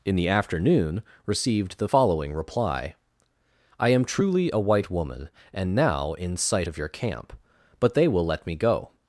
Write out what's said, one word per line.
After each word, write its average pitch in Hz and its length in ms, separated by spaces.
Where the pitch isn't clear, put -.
In 98 120
the 85 140
afternoon 98 720
received 104 520
the 104 120
following 87 480
reply: 80 640
"I 117 100
am 127 160
truly 185 460
a 110 80
white 101 320
woman, 71 380
and 92 200
now 82 400
in 87 240
sight 90 300
of 85 120
your 78 120
camp, - 440
but 123 160
they 160 140
will 87 160
let 80 200
me 87 100
go. 98 360